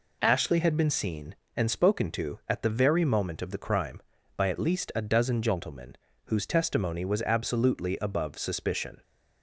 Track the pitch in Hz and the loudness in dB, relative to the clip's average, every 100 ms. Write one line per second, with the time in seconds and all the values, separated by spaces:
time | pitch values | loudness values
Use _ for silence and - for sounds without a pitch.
0 | _ _ 110 131 - 170 165 151 156 - | _ _ 0 2 2 2 2 2 0 0
1 | 92 78 76 - _ - 113 - 180 - | -4 -4 -10 -14 _ -2 -2 4 4 4
2 | 90 - 76 - - 107 113 110 131 165 | -2 0 -4 -4 -4 -2 0 2 4 4
3 | 160 110 92 80 92 101 - 98 73 65 | 4 2 0 -4 -6 -6 0 0 0 -10
4 | _ _ _ - 98 87 123 180 - - | _ _ _ -2 -2 0 0 -2 -2 -4
5 | 107 113 123 120 113 90 82 67 62 - | 2 2 4 0 2 0 -4 -12 -14 -18
6 | _ _ - 107 - 165 165 131 90 85 | _ _ -2 -2 2 0 0 0 0 -2
7 | 92 104 - 113 113 117 127 - 90 92 | -2 -2 0 -2 0 2 2 2 -2 -2
8 | 101 90 78 - - 90 - 85 62 52 | -2 -2 -4 -6 -6 -4 -2 -2 -6 -12
9 | _ _ _ _ | _ _ _ _